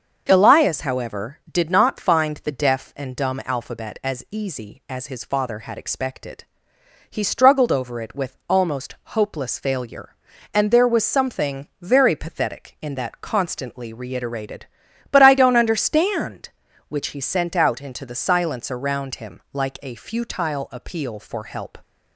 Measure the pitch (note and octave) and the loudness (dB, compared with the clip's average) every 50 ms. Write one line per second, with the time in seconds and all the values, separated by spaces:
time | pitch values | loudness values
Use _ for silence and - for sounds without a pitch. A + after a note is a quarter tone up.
0 | _ _ _ _ _ - F#3+ F#3 G3 A3+ C#4 E4 D4 F#3+ D#3 - - D3 B2+ B2+ | _ _ _ _ _ 4 4 6 8 8 8 8 6 2 0 -2 -4 -2 -2 -2
1 | A#2+ A2+ G#2 G2+ G2+ B2+ D3+ _ _ - _ F3 E3 D#3 F3+ F#3+ A3 C4 - - | -4 -4 -4 -6 -6 -6 -10 _ _ -4 _ -2 0 2 4 4 4 4 0 -2
2 | - - E3+ D#3+ D#3 D3+ D3+ - _ D3+ C#3+ - D3 C3+ C3 C3 - - _ - | 2 2 2 2 2 -2 -4 -4 _ -8 -4 0 0 0 0 0 -4 -16 _ -10
3 | C#3+ C3 B2+ - C#3 C3 C3 C3 - - C3 A#2+ - - A#2+ A2 A2+ G#2+ - - | -10 -10 -4 -4 -4 -2 -2 -4 -4 -4 -4 -4 -4 -6 -8 -8 -8 -10 -10 -6
4 | - C3+ C3 A#2+ - _ - A3 G#3+ G3 - - A2 G2+ - _ _ - C3+ C3 | -6 -6 -6 -6 -10 _ -8 -6 -6 -6 -8 -10 -12 -12 -14 _ _ -10 -10 -10
5 | - - C3+ A#2+ - _ C#3 C3+ C3 A#2+ A2 G#2+ - A#2+ G#2+ - - - - _ | -8 -10 -12 -12 -6 _ -2 -2 -2 -4 -6 -10 -8 -10 -12 -10 -8 -10 -6 _
6 | C3 C3 - - - - - - - _ _ _ _ _ _ _ _ _ _ _ | -6 -6 -6 -10 -14 -14 -14 -16 -20 _ _ _ _ _ _ _ _ _ _ _
7 | _ _ - G#3+ G#3 - - - B3+ C4 C#4 C4 B3+ - D3+ C3 B2+ A#2+ A#2+ A#2 | _ _ -6 -4 -4 -4 0 6 6 6 8 6 2 2 2 -2 -2 -4 -6 -8
8 | A2+ A2 - C#3 C3+ B2+ _ _ _ - F#3 F#3+ F#3 E3+ D3 C3+ - - - _ | -8 -8 -4 -4 -4 -6 _ _ _ 0 2 2 2 2 -2 -6 -8 -12 -16 _
9 | _ - - A3 G#3 G#3 - D#3 C3 A#2+ - - - C#3 C3+ B2+ B2+ A#2 - - | _ -6 0 0 0 0 0 -6 -6 -4 -6 -4 -2 -2 -2 -2 -4 -8 -10 -14
10 | - _ _ _ _ _ _ - - _ - G#3+ G#3 G#3+ A3+ A#3+ B3 B3 A3+ A3+ | -14 _ _ _ _ _ _ -20 -20 _ 2 2 4 6 6 6 6 6 4 2
11 | A3 - - C#4 C4 B3+ - - D#3 C#3+ C#3 C3+ C#3+ _ _ _ F3 F3+ A#3+ C#4 | 0 2 0 0 0 0 -2 -2 -2 -2 -4 -6 -10 _ _ _ -2 2 4 4
12 | C4+ A3 D#3 - - D#3+ _ - B2+ A2 - - _ - _ _ - D3 C#3 C3 | 6 4 2 0 -4 -10 _ -4 -4 -4 -4 -10 _ -20 _ _ -8 -6 -4 -4
13 | B2 A2 - _ - - - G#3 F3+ - - - C#3 A#2+ - B2+ A#2+ A2+ A2+ A#2 | -6 -6 -8 _ -8 -2 0 0 0 0 -4 -8 -8 -10 -8 -10 -10 -10 -8 -10
14 | B2+ B2+ B2+ B2+ A#2+ A#2 A#2 A2+ G#2+ G#2 E2+ F#2+ - _ _ _ _ _ _ _ | -8 -6 -4 -4 -4 -4 -4 -6 -6 -8 -10 -14 -14 _ _ _ _ _ _ _
15 | _ _ - C#4 C4+ C4+ C4+ C4 C4 B3+ B3 A#3+ A#3 A3 A3 G#3+ - - - D4+ | _ _ 6 8 8 8 8 8 6 6 6 4 4 2 0 0 0 2 2 2
16 | F4 G4+ G#4 E4+ F#3 A#2 G2+ D#2+ - - _ _ _ _ _ _ _ _ D3 D3 | 2 2 0 -2 -4 -6 -8 -14 -20 -20 _ _ _ _ _ _ _ _ -6 -4
17 | - - - C#3+ C3+ - - F3+ F3 E3+ - F3+ D#3+ C#3 A#2+ - C#3 C#3 B2+ - | -4 -4 -8 -8 -8 -2 -2 -2 -2 0 2 4 4 4 2 0 -8 -12 -10 -12
18 | C3+ A#2 B2 - - - F3+ F3 F3+ E3 C3+ A#2+ - - C3 B2 C3+ C#3 C#3 C#3 | -12 -10 -10 -6 0 2 2 2 2 -2 -4 -6 -6 -8 -6 -4 -2 -2 -2 -2
19 | C#3 C3+ - - A#2 G2+ - - _ _ - C#3 C3+ C3+ _ - - C3+ A#2+ - | -4 -6 -8 -10 -12 -12 -12 -16 _ _ -4 -4 -4 -4 _ -10 -12 -12 -12 -12
20 | - - - A#3 A#3 - - - F3 D#3 D3+ C#3 C3+ - - B2 _ - - E3+ | -12 -6 -6 -6 -4 -4 -4 -4 -2 -2 -2 -4 -6 -8 -10 -12 _ -8 -6 -4
21 | D3 B2 G#2+ G#2 - - - A2+ G#2 - - A#2+ G2+ - - - - _ _ _ | -4 -4 -6 -10 -10 -8 -8 -8 -8 -6 -8 -8 -8 -8 -12 -20 -20 _ _ _
22 | _ _ _ | _ _ _